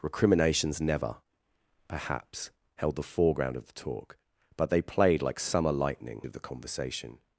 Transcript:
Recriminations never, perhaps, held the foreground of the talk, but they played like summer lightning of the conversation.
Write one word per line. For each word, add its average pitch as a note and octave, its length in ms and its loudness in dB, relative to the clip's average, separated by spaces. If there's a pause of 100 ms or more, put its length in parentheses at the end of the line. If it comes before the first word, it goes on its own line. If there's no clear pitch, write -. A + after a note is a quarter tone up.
Recriminations D#2+ 800 2
never, D2 400 -2 (680)
perhaps, - 640 -6 (280)
held D2+ 180 -2
the D2+ 80 -6
foreground C#2+ 520 2
of A#1+ 120 -10
the - 60 -20
talk, - 440 -10 (400)
but D#2 140 2
they E2+ 100 4
played F2 400 4
like C2 180 -2
summer D#2+ 320 0
lightning B1 520 -4
of B1+ 100 -12
the - 60 -12
conversation. B1 800 -10 (180)